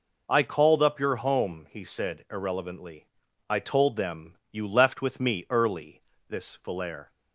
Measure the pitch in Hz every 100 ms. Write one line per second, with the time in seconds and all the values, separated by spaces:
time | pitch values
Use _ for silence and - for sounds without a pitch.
0 | _ _ - 135 135 - 151 156 147 -
1 | 139 123 131 135 101 80 87 107 92 -
2 | 98 76 - 104 95 92 90 90 87 78
3 | _ _ _ _ _ 107 - 135 139 110
4 | 92 80 80 _ _ 110 104 107 127 -
5 | 135 - 127 95 - 120 117 87 76 _
6 | _ _ _ 104 - - - 90 90 78
7 | 69 _ _